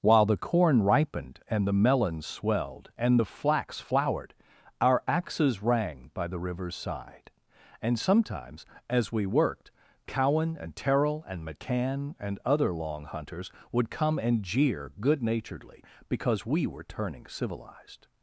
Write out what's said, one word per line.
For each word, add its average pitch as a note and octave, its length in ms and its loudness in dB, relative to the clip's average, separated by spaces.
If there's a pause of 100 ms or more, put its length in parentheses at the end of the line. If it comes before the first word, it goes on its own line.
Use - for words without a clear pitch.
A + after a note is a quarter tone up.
While A2 240 8
the G2+ 120 2
corn E3 440 4
ripened G2 640 0
and G#2 200 2
the G2 120 2
melons G2+ 460 2
swelled E2 720 -4
and B2 220 4
the A#2 80 4
flax - 560 -2
flowered, B2+ 520 -2 (480)
our B2+ 280 4
axes C#3 520 0
rang G#2 540 -2
by F2 140 -2
the F2 100 -4
river's F2+ 380 -4
side; - 560 -10 (500)
and A#2 160 2
sometimes, F2 680 0 (240)
as A#2+ 220 0
we G#2+ 160 0
worked, C3+ 460 0 (340)
Cowan D#3 500 0
and E2 200 -10
Terrell D3 500 0
and E2+ 180 -6
McCann C3 720 -4
and G2+ 280 -4
other C3 280 2
Long D2+ 340 -6
Hunters D#2+ 440 -10 (220)
would A#2+ 180 0
come D#3 300 0
and A#2 200 2
jeer F2+ 600 -2
good C#3+ 200 2
naturedly A2+ 600 -6 (260)
because A2+ 380 -2
we D3+ 180 0
were E2+ 200 -6
turning D2 420 -6
civilized. - 800 -10 (160)